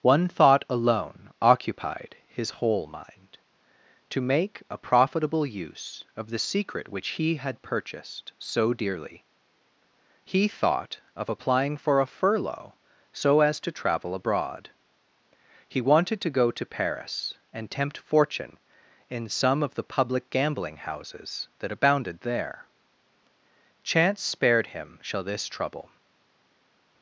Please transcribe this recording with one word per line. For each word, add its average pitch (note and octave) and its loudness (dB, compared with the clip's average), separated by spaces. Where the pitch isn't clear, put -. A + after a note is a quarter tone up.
One D3+ 6
thought C#3 6
alone A#2 0
occupied - 2
his - -6
whole G#2 0
mind D#2 -16
to - -2
make C#3 0
a - -10
profitable D3 2
use - -10
of A2 -10
the A2+ -4
secret - -4
which G2 -6
he D#3+ 0
had C3+ -6
purchased - -8
so A#2 0
dearly. F#2 -6
He G3 2
thought D#2 -2
of - -6
applying C3+ 0
for C#3 2
a C3 0
furlough - -2
so D3 4
as D3+ 2
to - -6
travel F2+ -2
abroad. F#2 -4
He - -2
wanted D#3 4
to E3 -2
go B2+ 4
to A#2+ -4
Paris - -6
and A2+ -10
tempt C#3+ -4
fortune - 2
in A#2 -6
some C3+ 2
of C#3+ -2
the A2 -4
public B2+ -2
gambling A#2 -2
houses - -10
that G2 -6
abounded C3+ 2
there. A#2 -6
Chance F3 0
spared A#2+ 2
him D2+ -14
shall G2 -6
this G2+ -6
trouble. - -8